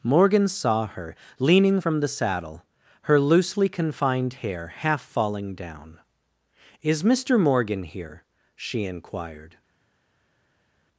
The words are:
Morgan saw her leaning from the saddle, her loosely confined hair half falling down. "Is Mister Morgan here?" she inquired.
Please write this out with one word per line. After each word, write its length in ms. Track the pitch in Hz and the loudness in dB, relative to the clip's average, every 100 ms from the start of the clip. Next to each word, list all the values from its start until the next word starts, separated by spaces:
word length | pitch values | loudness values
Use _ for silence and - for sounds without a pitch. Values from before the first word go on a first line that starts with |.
Morgan 440 | 120 147 196 208 196 | 4 4 4 4 0
saw 400 | - 120 110 107 | -2 0 0 -2
her 280 | - 82 - - _ | -8 -12 -14 -20 _
leaning 420 | 135 185 196 196 | 4 6 4 2
from 240 | 170 156 | 0 -2
the 80 | 143 | -4
saddle, 560 | - 110 90 82 78 _ _ _ _ | -2 -2 -2 -8 -16 _ _ _ _
her 180 | - 147 | 2 2
loosely 480 | 143 170 175 - 196 | 6 4 4 0 -2
confined 640 | 190 160 - 135 127 127 | 0 -4 0 -2 0 -4
hair 340 | 123 110 87 85 - | -4 -6 -6 -10 -6
half 240 | 156 147 | -2 -2
falling 520 | - - 107 104 98 | -4 -2 -2 -2 -8
down. 460 | 95 87 76 78 82 _ _ _ _ _ _ - _ | -10 -12 -14 -20 -20 _ _ _ _ _ _ -20 _
"Is 220 | 151 156 | -2 2
Mister 340 | 190 254 - 240 | 2 2 2 4
Morgan 460 | 156 127 107 101 | 4 2 0 -4
here?" 400 | 82 98 82 76 _ _ _ _ | -6 -10 -12 -16 _ _ _ _
she 300 | - 117 98 | -8 -6 -6
inquired. 720 | 90 - 98 82 76 80 _ _ _ _ _ _ _ _ _ _ _ _ _ _ | -8 -10 -10 -10 -14 -20 _ _ _ _ _ _ _ _ _ _ _ _ _ _